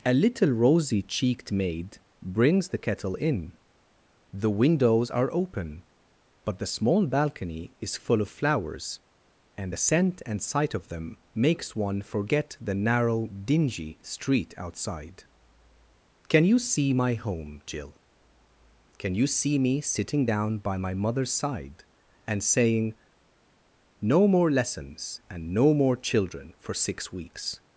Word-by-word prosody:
A 125 0 +3
little 220 - +4
rosy 125 -2 +4
cheeked 125 +1 -2
maid 90 -2 -3 0.2
brings 140 - +3
the - - -4
kettle 100 -3 -3
in. 110 - -2 0.8
The 100 +3 -1
windows 120 0 +4
are 125 +2 +1
open, 95 - -4 0.6
but - - -4
the - - -5
small 175 - +2
balcony 125 - -3
is - - -5
full - - +2
of - - -1
flowers, - - -2 0.6
and 95 -3 -7
the 85 - -7
scent 180 +3 +3
and 105 -5 -5
sight 145 +6 0
of 95 -6 -6
them 80 -1 -10 0.2
makes 145 +9 +1
one 100 -2 -2
forget 105 +9 -2
the 100 - -4
narrow, 115 +1 +1 0.2
dingy 115 - 0
street - - -2
outside. - - -8 1.0
Can 160 0 +7
you 240 +6 +6
see 150 - +2
my 125 -1 +2
home, 80 -10 -7
Jill? - - -10 1.0
Can 95 -1 -4
you 130 +5 +3
see 145 0 +2
me 130 +2 +2
sitting 135 +1 0
down 110 -1 0
by 100 -2 -4
my 95 0 -4
mother's 115 +7 -1
side, 125 - -4 0.4
and 105 -2 -2
saying, 115 -2 +3 1.1
'No 165 - +5
more 175 -4 +5
lessons, 80 - -3
and 85 0 -9
no 145 +9 +6
more 135 -3 +3
children 115 -7 -2
for - - -8
six - - -2
weeks'?" - - -8
115 Hz, 140 wpm, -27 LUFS, 100-145 Hz, 1.1 s, Can